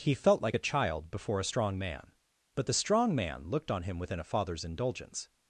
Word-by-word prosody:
He 145 -4 +3
felt 200 +8 +6
like 110 - +1
a - - +1
child 80 0 0
before 100 +1 -2
a 95 - 0
strong 100 -3 +1
man; 90 -9 -6 0.4
but - - -1
the - - 0
strong 220 -2 +5
man 75 - -3
looked 155 +2 -1
on 100 -4 -1
him 95 -1 -5
within 90 +1 -5
a 80 - -9
father's 90 -7 -2
indulgence. 120 +10 -4
95 Hz, 220 wpm, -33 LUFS, 85-130 Hz, 0.4 s, felt